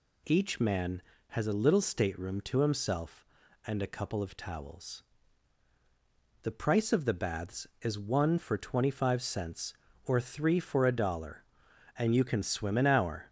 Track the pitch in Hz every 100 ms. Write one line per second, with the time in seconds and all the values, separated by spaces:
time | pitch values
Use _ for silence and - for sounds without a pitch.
0 | _ _ - 165 196 - 113 95 90 90
1 | _ _ _ - 107 104 123 196 196 -
2 | 101 90 92 98 - 127 147 143 - 85
3 | 82 - _ _ _ _ - 104 98 -
4 | 104 107 98 - - 80 71 82 - -
5 | _ _ _ _ _ _ _ _ _ _
6 | _ _ _ _ - - - 190 214 202
7 | 127 90 92 82 85 - - _ 117 104
8 | 101 131 151 170 - 107 - 123 131 -
9 | 131 127 - 107 82 - - - _ _
10 | - 123 123 - 156 175 - 139 127 120
11 | 101 85 78 - _ _ _ - - -
12 | 117 120 127 110 95 - 107 110 139 135
13 | 87 78 -